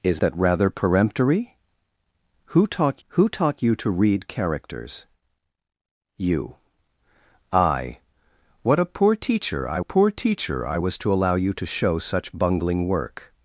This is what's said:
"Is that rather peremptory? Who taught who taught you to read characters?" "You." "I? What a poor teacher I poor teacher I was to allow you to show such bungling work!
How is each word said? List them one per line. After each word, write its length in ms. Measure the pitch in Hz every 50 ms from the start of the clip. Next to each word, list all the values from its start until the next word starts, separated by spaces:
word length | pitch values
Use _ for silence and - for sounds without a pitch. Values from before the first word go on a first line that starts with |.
| -
"Is 180 | 95 85 -
that 160 | - 82 71
rather 340 | 85 92 90 90 85 98 95
peremptory? 880 | - - - 92 87 95 104 110 - - 127 131 156 208 240 - _ _ _ _ _ _ _ _ _ _ _ _ _ _ _ _ _ _ _
Who 200 | _ - 160 208
taught 380 | 208 - - 165 139 135 - - _
who 180 | - - 202
taught 360 | 226 - - 175 151 139 _
you 120 | 127 117 110
to 140 | - - 110
read 360 | 92 87 104 104 98 95 -
characters?" 800 | - - - 98 85 78 71 - - 71 58 58 62 - - - _ _ _ _ _ _ _ _ _ _ _ _ _ _ _ _ _ _ _ _ _ _
"You." 400 | - 95 90 85 73 62 60 - _ _ _ _ _ _ _ _ _ _ _ _ _ _ _ _ _ _ _
"I? 480 | - 92 90 82 71 65 64 62 62 - _ _ _ _ _ _ _ _ _ _ _ _
What 160 | _ 113 139 170
a 60 | 180
poor 300 | 175 _ - 196 208 220
teacher 520 | 214 - - 233 214 - - - 69 64
I 140 | 64 78 87
poor 320 | 90 - - 190 202 214
teacher 540 | 208 - - 226 208 - - - 71 64 60
I 140 | 65 78 85
was 200 | 87 92 - -
to 140 | - 107
allow 220 | 98 95 95 90 90
you 200 | 92 92 98 98
to 120 | - 92
show 320 | 85 - - - 98 82 82
such 380 | - - - 90 - - -
bungling 520 | 85 92 90 92 85 85 87 87 90 87 90
work! 440 | 95 82 62 - _ - - - _ _